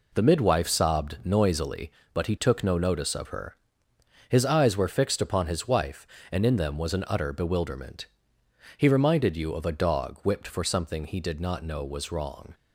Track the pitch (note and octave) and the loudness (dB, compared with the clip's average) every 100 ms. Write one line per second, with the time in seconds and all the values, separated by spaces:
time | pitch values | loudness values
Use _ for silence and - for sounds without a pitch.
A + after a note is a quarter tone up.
0 | _ - A2+ E3+ G2+ E2 E2+ - D#2+ D#2+ | _ 2 4 4 4 2 2 0 2 2
1 | D2 - F2 G#2 G2+ D#2+ C#2+ G1+ - _ | -2 -8 0 4 4 2 -4 -6 -12 _
2 | _ - E2+ G#2+ - A#2 G2 F2 F2+ D#2+ | _ -4 -2 0 2 2 2 2 2 0
3 | - - - G1+ G1+ _ _ _ _ _ | -2 -6 -8 -10 -10 _ _ _ _ _
4 | _ _ _ B2+ B2+ D#3 C3 G2 F#2 - | _ _ _ 2 4 4 4 4 0 2
5 | C3+ - G2 G2 E2+ E2+ - B2 C#2+ - | 0 -2 0 0 0 -4 0 0 0 -10
6 | - - - F#2+ A2+ A#2+ D2+ D2 E2 F#2+ | -20 -20 -6 0 2 2 0 -2 -2 -2
7 | - G2+ D2 C#2 F2 F2+ D#2 C2 C2 - | -2 -2 -2 -4 -2 0 -2 -6 -12 -14
8 | - _ _ _ _ _ - - C#3+ C3+ | -18 _ _ _ _ _ -20 2 4 6
9 | C#3+ E3 A2+ D#2+ D#2+ D#2 E2+ D2+ F2+ C#2+ | 4 4 0 0 -4 -4 -4 0 0 0
10 | C2 - G2 G2+ - - F#2 F#2+ E2+ D#2+ | -4 -4 -2 -2 -4 -6 -2 -2 -2 -6
11 | D#2 F#2+ E2+ D2+ F2 F2+ D#2+ D2 C#2 C#2+ | -6 -6 -6 -4 -4 -4 -6 -6 -6 -8
12 | - E2+ C#2+ - - - _ | -6 -6 -6 -10 -18 -20 _